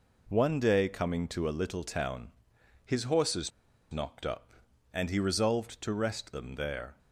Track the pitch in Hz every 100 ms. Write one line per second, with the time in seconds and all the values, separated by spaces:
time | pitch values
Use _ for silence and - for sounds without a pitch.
0 | _ _ - 101 143 151 120 98 98 -
1 | 87 85 87 - 80 78 92 90 80 87
2 | 65 64 58 - _ _ _ - - 123
3 | 120 160 151 92 - _ _ _ _ 78
4 | 69 - 76 - - - _ _ _ 92
5 | 90 98 95 98 110 117 113 - - 104
6 | 110 110 - 71 64 65 73 65 62 -
7 | _